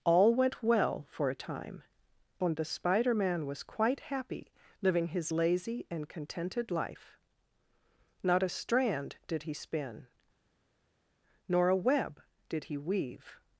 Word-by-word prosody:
All 185 +7 +8
went 260 0 +2
well 225 -9 +3
for 140 -3 0
a 130 - -3
time - - -8 0.6
and 175 -3 +2
the 160 0 -2
Spider 210 +10 +2
Man 180 -7 +1
was 140 0 -6
quite 230 +5 +1
happy 265 -2 -6 0.3
living 175 -3 +3
his 170 -1 -2
lazy 175 +8 +1
and 155 -2 -5
contented 180 +9 -5
life. - - -4 1.1
Not 180 0 +4
a 185 - +3
strand 220 - 0
did 160 -2 -3
he 155 -1 -5
spin, 145 -6 -6 1.4
nor 180 0 +4
a 190 - +5
web 250 - +1 0.3
did 155 -3 -3
he 150 - -5
weave. 150 -3 -4
180 Hz, 135 wpm, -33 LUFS, 155-220 Hz, 1.4 s, All